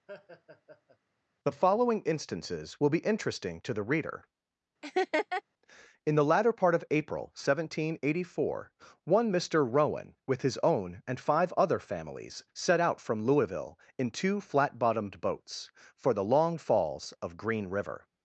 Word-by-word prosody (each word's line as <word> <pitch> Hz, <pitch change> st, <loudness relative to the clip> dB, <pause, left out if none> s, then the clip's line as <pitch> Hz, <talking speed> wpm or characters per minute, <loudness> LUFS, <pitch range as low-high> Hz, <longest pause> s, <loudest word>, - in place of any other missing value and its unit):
The -, -, -1 dB
following 210 Hz, +2 st, +4 dB
instances 140 Hz, -, -5 dB
will 145 Hz, -, +4 dB
be 165 Hz, +3 st, 0 dB
interesting 205 Hz, -, -2 dB
to -, -, -5 dB
the 105 Hz, -, -3 dB
reader: 145 Hz, +9 st, -2 dB, 1.8 s
In 155 Hz, -, +2 dB
the 150 Hz, -1 st, +5 dB
latter 210 Hz, +9 st, +5 dB
part 180 Hz, -6 st, +4 dB
of 170 Hz, +1 st, -1 dB
April, 150 Hz, +1 st, -1 dB
seventeen 160 Hz, +2 st, -1 dB
eighty 170 Hz, -, -1 dB
four, -, -, -4 dB, 0.3 s
one 230 Hz, -2 st, +4 dB
Mister 165 Hz, -4 st, +2 dB
Rowan, 145 Hz, +4 st, +1 dB
with 130 Hz, +1 st, -1 dB
his 135 Hz, -3 st, 0 dB
own 100 Hz, -, +1 dB
and 125 Hz, -1 st, -4 dB
five 165 Hz, +4 st, +2 dB
other -, -, +4 dB
families, -, -, -10 dB
set 175 Hz, -2 st, +3 dB
out 170 Hz, 0 st, +2 dB
from 110 Hz, -1 st, -3 dB
Louisville, 140 Hz, +3 st, +1 dB, 0.2 s
in 125 Hz, -3 st, -2 dB
two 195 Hz, -, 0 dB
flat 140 Hz, -9 st, +1 dB
bottomed 115 Hz, -5 st, 0 dB
boats, -, -, -6 dB, 0.2 s
for -, -, +2 dB
the 100 Hz, -, -1 dB
Long 160 Hz, +10 st, +3 dB
Falls -, -, 0 dB
of 85 Hz, -, -8 dB
Green 105 Hz, -3 st, -3 dB
River. 100 Hz, +1 st, -5 dB
150 Hz, 145 wpm, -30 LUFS, 120-175 Hz, 1.8 s, the